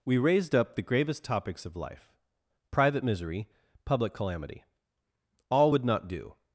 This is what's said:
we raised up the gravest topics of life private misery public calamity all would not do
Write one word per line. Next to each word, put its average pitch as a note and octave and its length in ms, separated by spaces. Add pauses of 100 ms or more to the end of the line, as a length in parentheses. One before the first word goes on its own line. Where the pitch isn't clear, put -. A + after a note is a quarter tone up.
we B2+ 140
raised E3 380
up A#2 200
the A2+ 60
gravest C#3 420
topics G2 400
of E2+ 120
life - 400 (560)
private C#3 340
misery F#2+ 460 (340)
public A#2+ 300
calamity F2 500 (880)
all D3 220
would C3+ 160
not A2 200
do D#2 300 (200)